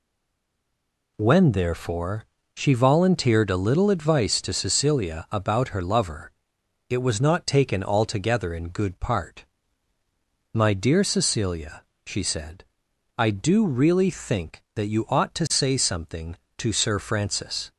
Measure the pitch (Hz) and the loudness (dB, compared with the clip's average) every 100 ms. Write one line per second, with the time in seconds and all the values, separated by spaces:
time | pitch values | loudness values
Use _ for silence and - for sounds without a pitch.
0 | _ _ _ _ _ _ _ _ _ _ | _ _ _ _ _ _ _ _ _ _
1 | _ - 107 175 170 95 85 82 - 85 | _ -2 4 6 6 4 -2 -2 -6 -4
2 | 87 110 - _ _ - - 123 131 151 | -4 -6 -10 _ _ -4 0 4 4 6
3 | 185 175 127 110 101 92 98 151 208 185 | 4 4 4 4 4 0 2 2 2 0
4 | 151 156 95 - - 92 101 - 143 147 | 0 2 2 -2 -4 -4 -2 0 0 0
5 | 87 - - 107 95 110 131 98 87 113 | -2 -6 -6 -6 0 0 0 -4 0 0
6 | 95 73 - _ _ _ _ _ _ 127 | 0 -8 -16 _ _ _ _ _ _ -2
7 | 127 104 147 170 - 139 135 95 - 101 | 0 2 2 2 2 2 2 -2 0 0
8 | 110 107 101 120 87 82 85 87 101 - | 0 -2 -2 -2 -2 -6 -6 -4 -4 -4
9 | - 110 - - _ _ _ _ _ _ | -4 -4 -4 -18 _ _ _ _ _ _
10 | _ _ _ _ _ 113 107 101 110 175 | _ _ _ _ _ 0 0 2 2 2
11 | 196 202 - 120 95 85 76 - _ _ | 2 0 0 -2 -2 -4 -10 -16 _ _
12 | - 104 92 - 78 87 - _ _ _ | -8 -6 -4 -6 -10 -16 -20 _ _ _
13 | _ - 113 101 - 208 208 123 156 180 | _ 0 0 0 2 2 2 2 2 4
14 | 185 - - 104 80 - _ - 104 110 | 0 -2 -4 -4 -4 -14 _ -6 -2 -2
15 | 107 139 190 - 156 - 135 135 - 85 | 0 0 0 -4 -2 0 0 0 -2 -4
16 | 80 82 82 82 _ - 120 - - 101 | -8 -10 -10 -12 _ -6 -4 -2 -2 -2
17 | - 107 101 - - - - | -2 -4 -2 -6 -8 -10 -10